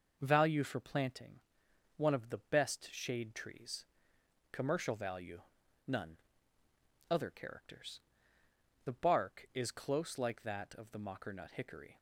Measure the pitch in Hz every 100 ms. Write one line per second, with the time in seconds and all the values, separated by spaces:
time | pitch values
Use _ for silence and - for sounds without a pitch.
0 | _ _ 135 147 160 151 135 127 - 147
1 | 131 - 117 - _ _ _ _ _ -
2 | 151 139 117 104 _ 151 135 - - -
3 | - 120 113 - - - 117 - - _
4 | _ _ _ _ _ - 135 170 - 107
5 | 98 92 87 87 - _ _ _ - 123
6 | 82 80 _ _ _ _ _ _ _ _
7 | _ 170 117 - - - - - - -
8 | _ _ _ _ _ _ _ _ - 123
9 | 170 156 98 - - 131 117 - - 143
10 | 170 - 120 113 113 101 95 - 110 107
11 | 104 92 - 95 82 - - 78 71 -